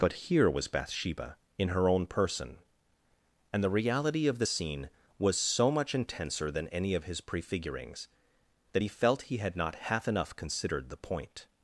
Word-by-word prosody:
But - - +5
here - - +5
was - - -1
Bathsheba - - -4 0.2
in 95 - +3
her 90 +1 +3
own 90 0 +4
person; - - -1 1.0
and 105 0 +2
the 95 - +4
reality 140 +10 +2
of 135 -4 +2
the 110 - +3
scene 75 -9 -2 0.3
was 95 -2 +4
so 125 +3 +5
much 145 -1 +1
intenser 95 - -2
than 80 +2 -3
any 95 +3 -2
of 85 -4 0
his 85 -2 -6
prefigurings 85 0 -6 0.7
that 95 - +3
he 105 - 0
felt 120 +6 +3
he 125 - 0
had 95 -4 -3
not 80 -2 -2
half 110 +1 0
enough 105 -4 0
considered 65 - -3
the - - -11
point. - - -8
95 Hz, 175 wpm, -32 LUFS, 90-120 Hz, 1.0 s, But